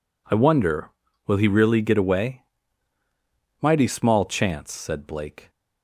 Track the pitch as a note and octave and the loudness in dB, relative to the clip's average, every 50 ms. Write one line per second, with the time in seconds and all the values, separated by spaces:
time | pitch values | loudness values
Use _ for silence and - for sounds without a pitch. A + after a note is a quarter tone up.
0 | _ _ _ _ _ - G#2 A2 B2 D#3 D#3+ C#3 G2+ E2 D2+ D#2 - - _ _ | _ _ _ _ _ -2 0 2 2 4 2 2 0 0 -2 -4 -8 -14 _ _
1 | _ _ _ _ _ - G2+ G2 G#2+ G#2 G2 G#2+ A2 A2 A#2 A2+ A2 A2+ A2 G#2 | _ _ _ _ _ -2 0 0 2 2 4 4 2 4 2 0 0 2 0 0
2 | F#2+ F#2 F#2 F#2 G#2+ C3 C3 _ _ _ _ _ _ _ _ _ _ _ _ _ | 2 0 0 0 -2 -4 -8 _ _ _ _ _ _ _ _ _ _ _ _ _
3 | _ _ _ _ _ _ _ _ _ _ _ _ - D3 D#3+ D#3 B2+ A2 - - | _ _ _ _ _ _ _ _ _ _ _ _ 0 0 2 2 0 0 0 0
4 | - A#2+ A2+ G#2 F#2 - - - A#2 F#2+ D#2+ D2 C#2+ - - - - - D#2+ D2 | 0 2 2 2 0 -2 -2 -2 -2 -2 -2 -6 -10 -14 -16 -14 -8 -8 -8 -8
5 | D2 - D#2+ D2+ D2+ D2+ _ - - _ _ _ _ _ _ _ | -8 -10 -10 -10 -10 -10 _ -20 -20 _ _ _ _ _ _ _